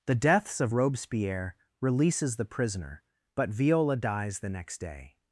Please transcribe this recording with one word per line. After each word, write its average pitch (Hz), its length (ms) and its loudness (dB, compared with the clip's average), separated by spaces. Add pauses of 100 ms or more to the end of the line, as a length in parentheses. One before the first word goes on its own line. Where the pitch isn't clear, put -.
The 135 80 4
deaths 160 440 2
of 117 140 2
Robespierre 107 840 -2 (260)
releases 131 560 2
the 113 80 -2
prisoner, 95 580 -6 (320)
but 123 140 0
Viola 143 480 2
dies 104 420 -4
the 101 100 -6
next 92 300 -10
day. 71 400 -12 (140)